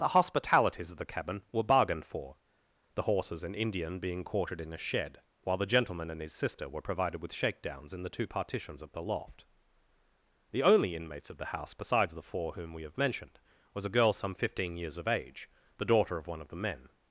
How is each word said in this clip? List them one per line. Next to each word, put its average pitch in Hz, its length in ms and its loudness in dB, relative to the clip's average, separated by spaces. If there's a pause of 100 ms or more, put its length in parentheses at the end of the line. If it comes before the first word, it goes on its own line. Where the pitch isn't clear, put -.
The 151 160 6
hospitalities 131 720 4
of 82 80 -14
the 85 80 -6
cabin 87 460 -4
were 113 200 2
bargained 90 340 4
for, 69 320 -8 (580)
the - 80 0
horses 90 400 2
and 87 120 -6
Indian 92 440 -2
being 90 240 -2
quartered 90 360 -2
in 80 140 -6
a 80 40 -8
shed, - 420 -4 (240)
while 92 140 2
the 98 100 0
gentleman 92 420 2
and 80 100 -8
his 78 140 -6
sister - 340 -4
were 73 140 -6
provided 85 400 -2
with 82 140 -10
shakedowns 73 580 -4
in 90 80 -8
the 90 80 -6
two - 160 -4
partitions 90 560 -6
of 76 120 -14
the 82 100 -6
loft. 95 420 -6 (1080)
The 127 100 0
only 147 320 6
inmates 78 340 -8
of - 80 -12
the - 160 -6
house 78 220 -6
besides 101 400 2
the 82 80 -8
four 82 300 -4
whom 82 200 -8
we 82 80 -8
have 78 160 -10
mentioned 131 400 -2 (380)
was 101 100 -4
a 98 100 -2
girl 117 160 8
some 98 220 -2
fifteen 90 420 -2
years 82 220 -4
of 85 100 -4
age, 78 400 -4 (300)
the - 80 -4
daughter 101 320 4
of 78 80 -6
one 82 160 -6
of 71 60 -10
the - 80 -12
men. 85 340 -4 (220)